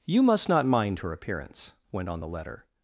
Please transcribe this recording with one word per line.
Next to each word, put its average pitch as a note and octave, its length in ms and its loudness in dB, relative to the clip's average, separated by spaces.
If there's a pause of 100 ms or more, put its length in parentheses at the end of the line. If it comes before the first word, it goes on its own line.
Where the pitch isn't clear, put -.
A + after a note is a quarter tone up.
"You G#3+ 180 4
must A3+ 260 4
not D#3 160 4
mind G#2+ 340 2
her E2+ 140 -6
appearance," - 600 -10 (160)
went F2+ 200 -6
on E2 100 -6
the D#2+ 80 -8
letter. E2 380 -10 (180)